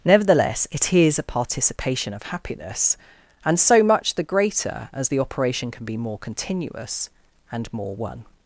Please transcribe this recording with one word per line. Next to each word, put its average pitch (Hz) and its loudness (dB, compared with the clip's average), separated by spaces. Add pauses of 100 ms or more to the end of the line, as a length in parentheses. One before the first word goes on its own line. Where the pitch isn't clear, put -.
Nevertheless 185 4
it - 0
is 160 6
a 151 -6
participation - -2
of 101 -12
happiness: - -4 (480)
and 165 2
so 226 6
much 214 2
the 170 -2
greater, 185 -2
as 135 -4
the 135 2
operation 127 -2
can 113 -12
be 110 -4
more 110 -6
continuous - -6 (420)
and 117 -6
more 101 -6
one. 110 -8 (180)